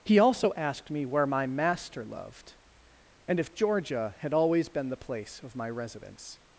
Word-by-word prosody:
He 215 -1 +8
also 220 -3 +6
asked 150 -4 -4
me 150 -2 -3
where 145 +2 +3
my 135 -1 +1
master 145 -3 -1
loved, - - -14 0.7
and 180 -1 +2
if 165 - -3
Georgia 150 - 0
had 150 -1 -5
always 165 +1 +4
been 135 -3 -4
the 130 - -5
place 110 -1 -9
of 130 -2 -15
my 115 -1 -5
residence. 115 -1 -11
145 Hz, 175 wpm, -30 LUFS, 130-170 Hz, 0.7 s, He